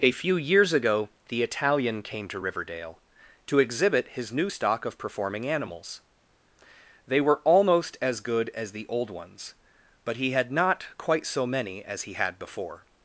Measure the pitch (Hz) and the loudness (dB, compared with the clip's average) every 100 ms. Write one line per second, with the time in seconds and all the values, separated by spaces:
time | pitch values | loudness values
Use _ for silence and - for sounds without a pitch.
0 | 127 - 175 185 143 196 196 156 117 107 | 4 2 0 0 4 4 6 4 4 2
1 | 104 _ - 117 117 - 143 147 120 110 | 0 _ -6 -2 0 0 2 2 2 -2
2 | - 110 98 98 92 90 85 85 82 - | -8 -8 -8 -6 -4 -6 -8 -10 -10 -14
3 | _ _ - _ - 143 123 120 196 139 | _ _ -20 _ 2 2 4 2 2 2
4 | - - 110 123 190 - 107 110 120 - | 0 -10 -6 -2 -2 0 0 0 -2 -6
5 | 104 - 98 104 127 156 104 85 - - | -8 -4 -4 -2 -4 -4 -4 -10 -14 -18
6 | _ _ _ _ _ _ - - - - | _ _ _ _ _ _ -20 -20 -20 -20
7 | - 135 143 147 151 180 202 170 160 - | -2 2 4 4 6 6 6 4 2 -4
8 | 131 113 110 113 113 113 107 107 110 120 | -2 -2 -2 0 -2 -6 -8 -8 -6 -4
9 | 113 87 87 98 - - _ _ _ _ | -4 -8 -14 -16 -18 -18 _ _ _ _
10 | - 113 131 131 120 143 185 185 - - | -8 -2 0 0 0 0 0 0 -6 -8
11 | - 160 - 147 123 131 104 95 104 101 | 0 0 0 -2 0 -2 -4 -8 -10 -10
12 | - 92 95 90 92 - 90 82 _ _ | -8 -2 -2 -2 -12 -8 -8 -10 _ _